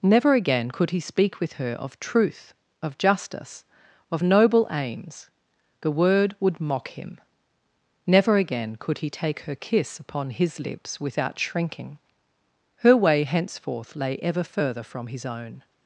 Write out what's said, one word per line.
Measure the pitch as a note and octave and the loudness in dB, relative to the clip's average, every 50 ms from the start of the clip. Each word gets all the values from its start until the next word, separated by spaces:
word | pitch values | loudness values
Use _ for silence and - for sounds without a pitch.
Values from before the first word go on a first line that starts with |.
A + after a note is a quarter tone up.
| - | 6
Never | F#3+ G#3+ A#3+ A#3+ D4 C#4 | 6 4 6 6 4 4
again | B3 F#3 D#3 C3 B2 A#2 B2 | 4 4 2 0 0 0 -4
could | - - F3+ D#3+ | 0 -2 0 0
he | F3+ F3+ | 0 -4
speak | - - - - G3 G3 - - | -6 -2 0 0 0 0 0 -4
with | E3+ D#3 - | -6 -6 -4
her | - C3+ A#2+ A#2 | -6 -6 -6 -4
of | - C3 C3 - _ | -6 -8 -12 -12 _
truth, | - - - A#3 G#3+ D#3 - - - - _ _ _ _ _ _ | -14 0 2 2 2 2 -2 -10 -20 -20 _ _ _ _ _ _
of | - D3+ C#3 | -10 -8 -6
justice, | - - F#3+ G3 F#3 - - - - C3+ - - - _ _ _ _ _ _ _ _ _ _ | 2 2 2 2 2 -4 -12 -12 -12 -12 -14 -20 -20 _ _ _ _ _ _ _ _ _ _
of | E3+ D3+ | -2 0
noble | F3 F3+ F#3+ G#3 A3+ A#3 A#3 A3+ A3+ - | 4 6 6 6 6 6 6 2 2 2
aims; | - D3 C#3 A#2+ A2+ A2+ - E3 - - - _ _ _ _ _ _ _ _ _ _ _ | -2 -4 -4 -4 -6 -10 -12 -14 -16 -18 -20 _ _ _ _ _ _ _ _ _ _ _
the | - D#3 | -4 -2
word | D3 D3+ F3 F3+ F#3+ G3 G3+ G3 G3+ _ | 0 2 2 4 4 2 2 0 -2 _
would | F#3+ F#3+ E3+ - | -2 -2 0 0
mock | D#3+ D3 C#3 B2 - - | -4 -4 -4 -4 -6 -10
him. | - - - - - - _ _ _ _ _ _ _ _ _ _ _ _ _ _ _ _ _ | -14 -12 -14 -14 -14 -18 _ _ _ _ _ _ _ _ _ _ _ _ _ _ _ _ _
Never | F3+ F3+ G3 F#3+ A#3 G#3 | 4 4 6 6 6 2
again | G3+ F#3+ D3 C3+ A#2+ A2+ A2 A2+ | 2 2 0 -2 -4 -4 -6 -8
could | - - - D3+ - | -8 -4 -4 -4 -4
he | - D3 | -4 -8
take | - - - D#3 D3+ - | -6 -4 -4 -4 -4 -4
her | - D3+ C#3+ | -8 -10 -10
kiss | - - - A#3 G#3 C3+ - - - | -10 -4 0 0 0 0 -2 -10 -16
upon | C#3+ - - C#3+ C#3 C3+ | -18 -8 -6 -6 -6 -6
his | A#2 - F3+ E3 - - | -2 -2 -2 -2 -2 -6
lips | C3+ - - - _ - - - | -8 -8 -8 -10 _ -14 -10 -6
without | C#3+ C#3 - - C3+ - - - | -8 -4 -2 -2 -4 -4 -4 -6
shrinking. | - - - E3+ E3+ D#3+ - - B2 C3 D3 - _ _ _ _ _ _ _ _ _ _ _ _ _ _ _ | -8 -4 -2 -4 -4 -4 -6 -10 -12 -14 -14 -18 _ _ _ _ _ _ _ _ _ _ _ _ _ _ _
Her | _ - A#3 B3+ | _ 6 6 6
way | A#3+ G3+ E3 D3+ D3 D3 | 8 6 4 4 4 2
henceforth | C3 D#3 E3+ E3+ - - - _ C#3+ B2+ A#2 A2+ - - | 0 0 -2 -2 -2 -10 -10 _ -8 -8 -8 -8 -10 -8
lay | D3+ C#3 C3 C3+ | -6 -4 -4 -4
ever | - - E3+ D3+ F3 | -2 -4 -2 -2 -2
further | E3+ - - G#3 D#3 C3 A#2 A#2+ | -4 -4 -4 -2 -2 -2 -4 -6
from | A2 - - B2+ A#2 | -10 -10 -8 -8 -8
his | A2+ C3 B2 - | -8 -10 -8 -8
own. | C3 A#2 A#2 A#2 A2+ A#2+ C3 _ _ _ _ _ | -8 -8 -8 -10 -12 -14 -16 _ _ _ _ _